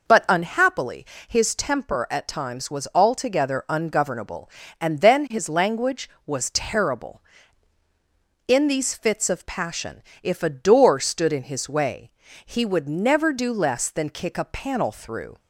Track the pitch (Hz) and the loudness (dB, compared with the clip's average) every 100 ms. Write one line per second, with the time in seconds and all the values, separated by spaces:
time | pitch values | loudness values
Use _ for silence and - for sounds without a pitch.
0 | _ 226 - 180 170 - 370 370 123 71 | _ 4 6 0 0 2 2 2 -8 -8
1 | - - - 233 220 - - 285 - 135 | -16 -20 -2 0 0 -4 -4 -4 -2 -4
2 | 113 143 - 160 131 123 - 143 - 170 | -4 -6 -6 -8 -8 -8 -8 -8 0 4
3 | 214 254 247 180 135 135 - 156 165 156 | 4 2 -2 0 0 -2 -2 -4 0 -2
4 | 139 117 101 85 - - - - 165 151 | -2 -4 -10 -12 -14 -20 -20 -6 -4 6
5 | 196 269 294 220 160 160 196 226 254 262 | 6 6 0 -6 -2 0 0 0 -4 -4
6 | - _ - 139 - - - 214 175 117 | -12 _ -8 -6 -4 -6 -2 0 0 -2
7 | 64 - _ - _ _ _ _ _ _ | -8 -18 _ -20 _ _ _ _ _ _
8 | _ _ _ _ - 262 294 269 254 - | _ _ _ _ 2 2 4 0 -2 -2
9 | 226 208 - 180 - - 170 - - 69 | -2 0 -2 -4 -6 -8 -6 -8 -10 -14
10 | _ - - 175 165 135 185 254 240 135 | _ -8 -6 -2 -4 -2 6 8 8 6
11 | - - 160 147 123 131 - 147 135 95 | -2 -2 -2 -2 -6 -10 -4 -2 -2 -6
12 | 113 _ - - - 240 226 180 143 160 | -18 _ -20 -20 -8 -6 0 -2 -2 -2
13 | 226 302 320 254 247 226 151 120 - - | 2 2 0 -2 -4 0 -2 -2 -6 -4
14 | 151 - 175 - 156 - 269 254 123 - | -6 -6 -8 -6 -8 -8 -6 -2 -2 -4
15 | - 101 64 - | -10 -10 -10 -16